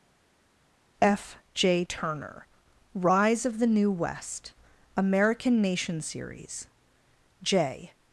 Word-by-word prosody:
F 205 Hz, 0 st, +2 dB, 0.2 s
J. 180 Hz, -2 st, +3 dB
Turner, 160 Hz, -4 st, -7 dB, 0.5 s
Rise 200 Hz, +6 st, +3 dB
of 230 Hz, -4 st, -2 dB
the 245 Hz, -, +2 dB
New 210 Hz, -3 st, +3 dB
West 170 Hz, -5 st, -6 dB, 0.4 s
(American 215 Hz, +5 st, +3 dB
Nation 180 Hz, -4 st, -1 dB
Series). 65 Hz, -, -10 dB, 0.7 s
J. -, -, -1 dB
195 Hz, 90 wpm, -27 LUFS, 175-220 Hz, 0.7 s, J